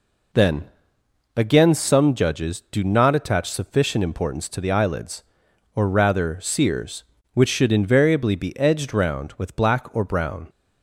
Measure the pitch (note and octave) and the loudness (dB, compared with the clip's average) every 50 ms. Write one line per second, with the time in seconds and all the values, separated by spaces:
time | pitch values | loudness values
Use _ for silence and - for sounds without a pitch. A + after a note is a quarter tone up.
0 | _ _ _ _ _ _ _ A#2+ G#2 F2+ D2+ D2 - - _ _ _ _ _ _ | _ _ _ _ _ _ _ 2 4 4 2 -2 -6 -12 _ _ _ _ _ _
1 | _ _ _ _ _ _ _ A#2 A2+ G#2+ D3 D3+ D#3+ E3+ D#3+ - - - C#3+ C3+ | _ _ _ _ _ _ _ -4 0 4 4 6 6 6 4 2 0 2 2 4
2 | D3 D3 B2+ - F2+ E2 D2+ C#2+ E2 D#2+ F2 - _ _ - G#2 F#2+ F#2+ G2+ A#2 | 4 2 2 0 -2 -2 -2 -4 -6 -6 -6 -8 _ _ -6 -4 -2 0 2 4
3 | B2 C#3 C#3+ D3+ - - A2+ F2 - - - - F#2+ _ - C#3 C3+ - - A2 | 4 4 2 0 -2 -2 -2 -2 -2 -4 -8 -8 -10 _ -2 -2 -2 0 -2 -2
4 | F#2+ E2 D#2 - F#2 D#2 C2+ D2+ - - - G2 F2+ F#2 F#2+ G#2 A2 F#2+ D#2 A#1+ | -2 -2 -2 -4 -6 -4 -4 -8 -10 -10 -10 -6 -4 -2 0 0 0 0 -2 -6
5 | A1+ - - - _ _ _ _ _ _ _ _ _ _ _ A2 G#2 G2 F#2 G#2 | -10 -12 -16 -18 _ _ _ _ _ _ _ _ _ _ _ -2 0 2 2 2
6 | G#2 G2+ G2 F#2+ F2 D#2+ D#2+ F#2 - - - - D3 G2+ C#2+ B1 A#1 - - - | 2 2 2 0 -2 -2 -4 -8 -8 -6 -2 0 0 0 0 -4 -8 -10 -14 -18
7 | _ _ _ _ _ _ _ A#2+ B2+ - - - C3+ A2 A2 G#2+ G2+ F#2 B2 C3+ | _ _ _ _ _ _ _ 2 2 2 2 0 2 2 2 2 2 4 4 4
8 | D3 D#3 D#3+ D3 A#2+ G#2+ G2 F2 F#2 F2+ - - C3+ D3+ D#3+ D3+ C#3+ C3 - G#2+ | 4 4 2 0 0 -2 -2 -2 -4 -8 -4 0 0 0 0 0 -4 -4 -2 0
9 | F#2 E2 C#2 C2+ C#2+ D2 - - F#2+ - - - A2 A2 A#2+ B2+ - - - A2+ | 0 0 -2 -6 -8 -12 -8 -8 -10 -8 -2 -2 0 0 0 -2 -4 -6 -4 -4
10 | G2+ - G2 F2 E2 D2 - F2 E2 - _ _ _ _ _ _ | -4 -2 -2 -2 -2 -4 -6 -10 -14 -18 _ _ _ _ _ _